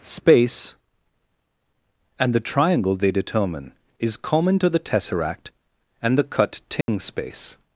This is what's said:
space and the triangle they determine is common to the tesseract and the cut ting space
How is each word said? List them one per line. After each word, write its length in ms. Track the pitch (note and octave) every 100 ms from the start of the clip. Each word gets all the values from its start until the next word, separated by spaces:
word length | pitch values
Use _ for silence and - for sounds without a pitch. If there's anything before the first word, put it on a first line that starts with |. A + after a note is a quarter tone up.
space 720 | - - - C#3 B2 - - - _ _ _ _ _ _ _ _ _ _ _ _ _ _
and 140 | B2
the 60 | A#2
triangle 560 | - C#3 E3 D#3+ F#2+
they 160 | F#2+ G2
determine 640 | F#2+ - A2+ F#2+ D#2 C2+ _ _ _
is 180 | A#2 -
common 400 | - D#3 F3 F#3+
to 120 | F3+
the 100 | E3
tesseract 720 | - G#2 - F2 D#2 E2+ - _ _ _ _ _
and 160 | A#2 B2+
the 60 |
cut 380 | C#3 - G#2 - _
ting 300 | - - G2+
space 580 | - - B1+ - - - _